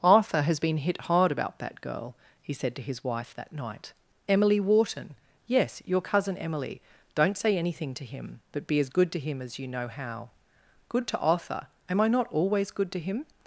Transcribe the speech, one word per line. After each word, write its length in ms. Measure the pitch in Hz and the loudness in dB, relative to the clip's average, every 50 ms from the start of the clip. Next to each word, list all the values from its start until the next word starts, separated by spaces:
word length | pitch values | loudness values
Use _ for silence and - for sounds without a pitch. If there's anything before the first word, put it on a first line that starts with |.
| - | 8
"Arthur 380 | 180 196 220 202 - - 156 | 8 8 8 6 4 0 2
has 180 | 143 156 165 | 2 2 2
been 200 | 143 - 160 156 | 2 2 0 0
hit 240 | 156 135 175 - - | 0 0 -2 -4 -4
hard 280 | - - 170 175 185 175 | -2 2 4 4 4 4
about 300 | 165 - - - - _ | 2 -2 -2 -4 -4 _
that 220 | 123 117 - - | -10 -10 -10 -10
girl," 340 | - - 120 117 113 123 120 _ _ - _ _ | -8 -8 -8 -6 -8 -10 -14 _ _ -20 _ _
he 140 | _ - 143 | _ -8 -6
said 220 | - - 123 117 | -4 -4 -4 -4
to 80 | - 110 | -6 -8
his 180 | 113 131 - | -8 -8 -6
wife 320 | - 127 117 117 117 - - | -6 -4 -4 -4 -6 -10 -12
that 180 | - - - | -14 -14 -10
night. 420 | - 147 131 113 104 - - - _ _ _ _ _ _ _ - | -10 -10 -8 -8 -10 -12 -16 -20 _ _ _ _ _ _ _ 2
"Emily 320 | 196 202 208 208 208 208 | 2 4 6 4 4 4
Wharton?" 560 | 196 196 214 214 220 - - 139 120 - 151 _ _ _ _ _ _ - | 4 4 4 4 4 2 -4 -10 -12 -14 -16 _ _ _ _ _ _ 0
"Yes; 340 | 240 254 143 127 - - - | 2 2 2 2 -4 -14 -4
your 160 | - 180 185 | -2 -2 -2
cousin 360 | 180 - - 202 185 196 185 - | 0 2 2 2 2 2 -4 -4
Emily. 420 | - 165 160 147 135 - - - _ _ - _ _ _ _ | -4 -4 -4 -4 -4 -6 -8 -12 _ _ -20 _ _ _ _
Don't 200 | 156 151 185 202 | 4 4 4 2
say 220 | - - 220 202 175 | 0 0 0 2 2
anything 380 | 165 175 160 - 160 135 127 | 0 -2 -2 -4 -6 -8 -6
to 80 | - 135 | -10 -10
him, 360 | 107 139 127 117 117 117 117 _ _ | -10 -10 -10 -10 -12 -14 -16 _ _
but 160 | - 147 147 - | -8 -8 -2 0
be 100 | 151 147 | 2 2
as 120 | 143 131 | 2 2
good 200 | - 180 180 165 | 2 2 2 2
to 100 | - 165 | 0 -4
him 220 | 131 156 143 131 | -4 -4 -4 -6
as 160 | 127 123 - - | -8 -10 -10 -10
you 80 | 135 | -8
know 220 | 127 127 127 123 117 | -6 -4 -6 -6 -6
how." 420 | 104 131 135 120 117 113 113 120 _ _ _ _ _ _ _ _ _ _ _ _ | -8 -8 -8 -8 -8 -8 -10 -14 _ _ _ _ _ _ _ _ _ _ _ _
"Good 200 | - 247 240 - | -4 -2 -2 -2
to 100 | - - | -4 0
Arthur! 480 | - 156 170 170 - - - 165 - _ _ _ _ - | 2 2 2 2 0 -6 -8 -8 -8 _ _ _ _ -2
Am 100 | 180 202 | 0 2
I 60 | 214 | 2
not 220 | 226 233 254 240 - | 2 2 0 -2 0
always 420 | - 151 175 196 208 202 196 - | 0 0 0 2 0 0 -2 -2
good 220 | - - 196 185 | -2 -4 -4 -2
to 80 | - 180 | -4 -6
him?" 260 | 151 180 196 240 311 _ _ _ _ | -6 -4 -6 -6 -6 _ _ _ _